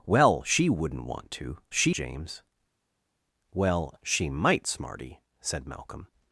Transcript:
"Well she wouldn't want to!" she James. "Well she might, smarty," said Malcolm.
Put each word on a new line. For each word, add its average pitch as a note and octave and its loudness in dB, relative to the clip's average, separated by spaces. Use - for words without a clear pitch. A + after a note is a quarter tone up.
"Well G2+ 6
she - 2
wouldn't D2 0
want - -8
to!" - -8
she - 2
James. C#2 -6
"Well F2+ 0
she - -2
might, F#2+ 0
smarty," - -10
said C#2 -6
Malcolm. - -14